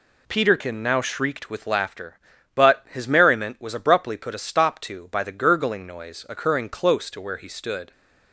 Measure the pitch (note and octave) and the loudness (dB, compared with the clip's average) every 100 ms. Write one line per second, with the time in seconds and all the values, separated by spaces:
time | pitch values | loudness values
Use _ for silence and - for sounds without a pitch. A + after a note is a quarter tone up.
0 | _ _ _ G#3+ G#3 F3+ C3 A2 A#2 C3 | _ _ _ 2 4 4 0 -4 0 0
1 | - - C3+ C#3 - A2 - G#2 F#2+ - | 0 -2 -4 -4 -10 -10 -2 -2 -2 -8
2 | E2+ _ _ _ _ - C3+ - _ C3 | -16 _ _ _ _ 6 6 6 _ -10
3 | A#2 D3+ F3 A#2 G#2+ B2 A2+ A2+ D3 F3 | 0 6 6 4 -4 -8 -10 -4 2 2
4 | B2 G#2+ - G#2 - - D#3+ - - F#2+ | 2 -8 -8 -8 -2 2 2 0 -12 -12
5 | E2+ G#2 G2+ G2 C#3 E3+ C3+ G#2 F#2 F2 | -6 -6 -6 0 2 2 0 -4 -10 -12
6 | E2+ E2 - A#2 D#3+ D3 A2 - F3+ D3 | -14 -14 -14 -4 -2 -2 -4 0 2 2
7 | - - G2 F#2 F#2 - A#2+ G2 F2+ _ | -2 -10 -8 -8 -10 -10 -8 -8 -10 _
8 | _ _ _ | _ _ _